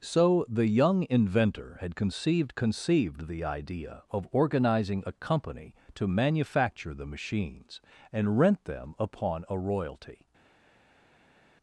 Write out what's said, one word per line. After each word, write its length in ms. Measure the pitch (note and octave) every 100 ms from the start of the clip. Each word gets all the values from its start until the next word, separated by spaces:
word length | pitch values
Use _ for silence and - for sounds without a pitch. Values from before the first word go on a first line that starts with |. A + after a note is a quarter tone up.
So 440 | - E3 F3 F3+ -
the 180 | A2+ A2+
young 380 | G#2+ D#3 F#3+ E3
inventor 640 | B2+ G2+ G2+ G#2+ - - -
had 160 | F2+ -
conceived 580 | G2+ - D#3 E3+ C3+
conceived 720 | - A2+ G#2+ - E3+ F#2 C#2+ D#2+
the 160 | E2
idea 600 | D#2+ D2 D2+ F2 D2 - _
of 180 | G#2 F2
organizing 720 | B2+ D3+ C3+ B2 A2+ G2 G2 F#2
a 60 |
company 600 | - - D#3 - D#2 D#2+ _ -
to 120 | - G2+
manufacture 880 | F#2 C3+ D#3 C#3 D3 A#2+ - E2+
the 140 | C#2+ C#2+
machines, 760 | D2 - A2 F2 B1+ - - _ - -
and 240 | A2 G2+ G#2+
rent 280 | F3+ G3+
them 280 | - C2+ C2+ -
upon 460 | A2 - G2 E2 F2+
a 100 | F#2+
royalty. 720 | F#2 G2+ D#2 - - - _ _ _ _ _ _ _ _ _ _ _ _ _ _